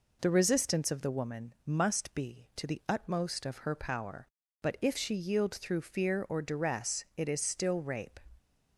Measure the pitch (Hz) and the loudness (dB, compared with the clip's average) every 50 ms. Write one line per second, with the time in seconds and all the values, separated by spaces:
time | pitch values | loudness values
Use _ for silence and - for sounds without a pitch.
0 | _ _ _ _ - 180 170 180 185 202 262 269 - - 180 160 151 - 151 139 | _ _ _ _ 2 6 6 8 8 8 6 4 4 2 2 2 2 0 -2 0
1 | - 139 131 135 123 120 117 113 117 120 - _ _ 147 151 160 175 208 208 - | 0 0 0 0 -2 -2 -6 -8 -10 -12 -14 _ _ 0 4 4 4 4 4 0
2 | - - _ 151 135 120 120 123 - _ _ - - 143 156 - _ - 202 226 | -4 -4 _ -4 -4 -4 -8 -14 -20 _ _ -8 -4 -4 -4 -4 _ -2 -2 -2
3 | - - 180 170 175 175 - - - 135 131 - - 151 151 151 - - 131 117 | 0 -2 0 0 0 -2 -4 -4 -4 -6 -6 -4 -4 -4 -4 -2 -2 -4 -4 -4
4 | 110 98 92 - - _ _ _ _ _ _ _ - 156 - - - 269 269 - | -4 -6 -10 -12 -16 _ _ _ _ _ _ _ -4 -4 -2 2 0 0 0 0
5 | - - 220 190 170 180 208 208 208 196 - - - - 180 165 - - - 190 | -4 -2 -2 -4 -2 0 2 2 2 0 -2 -8 -2 -2 -2 -2 -2 -2 -2 0
6 | 185 185 190 196 - - 160 160 151 143 151 147 165 156 131 110 113 - - - | 2 2 2 0 -2 -2 -4 -4 -2 -2 -2 0 0 0 0 0 -2 -4 -4 -4
7 | - _ _ - 160 147 147 147 - - - - 190 185 180 175 151 139 135 113 | -6 _ _ -4 -2 -2 0 -2 -2 -4 -2 0 0 0 2 0 -2 -4 -4 -4
8 | 95 - - - - - - - _ _ _ _ _ _ _ | -6 -8 -12 -20 -20 -20 -20 -20 _ _ _ _ _ _ _